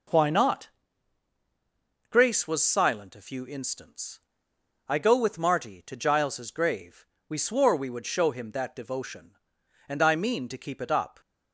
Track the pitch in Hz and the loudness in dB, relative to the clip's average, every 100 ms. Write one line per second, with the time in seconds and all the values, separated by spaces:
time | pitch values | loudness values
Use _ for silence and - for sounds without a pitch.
0 | _ 165 151 170 254 - - _ _ _ | _ 2 4 2 2 0 -10 _ _ _
1 | _ _ _ _ _ _ _ _ _ _ | _ _ _ _ _ _ _ _ _ _
2 | _ 233 254 - - 156 - 208 165 107 | _ 4 6 2 -2 -2 0 2 2 0
3 | 101 104 - 131 127 139 123 - 80 - | -10 -18 -10 -10 -8 -8 -8 -10 -14 -16
4 | - - _ _ _ _ _ _ - 147 | -14 -16 _ _ _ _ _ _ -4 0
5 | 208 254 226 - 165 175 113 92 - 127 | 4 4 2 0 0 0 -2 -16 -14 -2
6 | 151 147 147 127 117 - 165 107 87 - | 2 2 0 -4 -10 -2 -2 -2 -8 -20
7 | _ _ _ 156 - 240 269 160 135 120 | _ _ _ -6 -2 4 4 4 -2 -8
8 | 113 - 165 123 113 131 127 - 117 131 | -6 2 2 0 -6 -6 -6 -8 -6 -6
9 | 123 98 82 _ _ _ _ _ - 143 | -6 -12 -18 _ _ _ _ _ -10 2
10 | 160 160 214 214 123 131 - 131 123 143 | 2 2 0 -2 -6 -8 -10 -8 -2 0
11 | 92 _ _ _ _ | -2 _ _ _ _